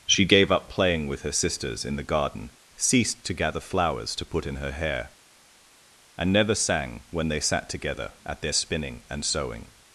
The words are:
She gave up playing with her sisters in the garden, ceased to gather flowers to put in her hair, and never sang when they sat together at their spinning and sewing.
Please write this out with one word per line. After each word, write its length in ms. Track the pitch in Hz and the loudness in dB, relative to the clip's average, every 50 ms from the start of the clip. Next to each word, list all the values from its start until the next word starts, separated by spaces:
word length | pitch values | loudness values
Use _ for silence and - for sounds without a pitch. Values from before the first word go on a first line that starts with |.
| _ | _
She 200 | - - - 98 | 2 4 4 8
gave 260 | 87 104 98 98 90 | 8 8 8 8 6
up 160 | 95 80 - | 4 2 2
playing 400 | - - - 95 92 85 80 76 | -2 0 2 2 4 4 2 0
with 140 | 69 69 67 | -2 -4 -4
her 100 | - 73 | -4 -4
sisters 540 | - - - 85 - - - 65 57 - - | -2 0 0 -2 -2 -4 -6 -6 -6 -6 -6
in 100 | 67 71 | -4 -4
the 80 | 71 69 | -6 -4
garden, 480 | - 80 76 71 67 - 52 53 60 - - - - - | 0 0 0 0 0 -4 -8 -12 -12 -16 -20 -20 -20 -8
ceased 480 | - - - - 123 107 - - - - | -2 0 4 4 4 4 2 -2 -6 -6
to 80 | - 92 | -6 -2
gather 260 | 80 85 78 76 80 | 0 0 0 0 -2
flowers 560 | - - - 92 87 80 69 58 57 - - | -6 -2 0 2 2 2 0 -2 -6 -8 -8
to 100 | - - | -8 -8
put 220 | - - 80 - | -4 -4 -4 -4
in 80 | 71 69 | -4 -6
her 160 | 67 71 69 | -6 -6 -6
hair, 400 | 67 80 82 78 69 60 60 - - - - - - - - - - - - - - - - - - - - - - | -4 -4 -2 -2 -2 -4 -6 -8 -16 -20 -20 -20 -20 -20 -20 -20 -20 -20 -20 -20 -20 -20 -20 -20 -20 -20 -20 -20 -6
and 160 | - 87 92 95 | -2 0 4 4
never 220 | 104 107 104 107 | 4 4 4 2
sang 480 | - - - 90 78 71 62 58 57 - - | 0 2 0 0 0 -2 -6 -10 -14 -14 -6
when 180 | - 82 80 80 | -4 -2 -2 0
they 120 | 76 76 | -2 -2
sat 280 | - - 90 80 - - | 0 0 -2 -2 -2 -6
together 420 | - - - 73 65 - 55 50 - - - | -10 -6 -4 -6 -4 -4 -8 -10 -12 -12 -10
at 160 | - 73 - | -10 -8 -6
their 120 | - 76 | -4 -2
spinning 520 | 71 - - - 85 80 73 67 60 58 - - | -2 -2 -2 -2 -4 -4 -4 -6 -10 -14 -12 -10
and 160 | 67 73 73 | -8 -6 -4
sewing. 440 | - - 80 69 64 57 57 50 - - - - - | -4 -2 -2 -4 -6 -8 -10 -14 -18 -20 -20 -20 -20